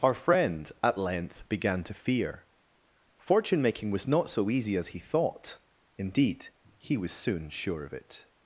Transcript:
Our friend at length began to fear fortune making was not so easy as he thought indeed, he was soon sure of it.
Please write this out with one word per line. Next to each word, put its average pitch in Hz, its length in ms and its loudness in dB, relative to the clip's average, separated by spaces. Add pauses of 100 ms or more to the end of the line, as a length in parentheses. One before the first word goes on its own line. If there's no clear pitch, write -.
Our 131 140 4
friend 92 560 2 (100)
at - 160 2
length 90 500 -2
began 92 360 0
to 101 100 -6
fear 98 540 -2 (720)
fortune 190 420 2
making 110 300 0
was 98 160 -2
not 151 240 2
so 104 180 2
easy 110 260 0
as 87 140 0
he 90 100 -8
thought - 600 -2 (360)
indeed, 101 520 0 (320)
he - 180 -2
was 87 140 -2
soon 82 380 -2
sure 80 340 -4
of 69 100 -12
it. - 320 -10 (200)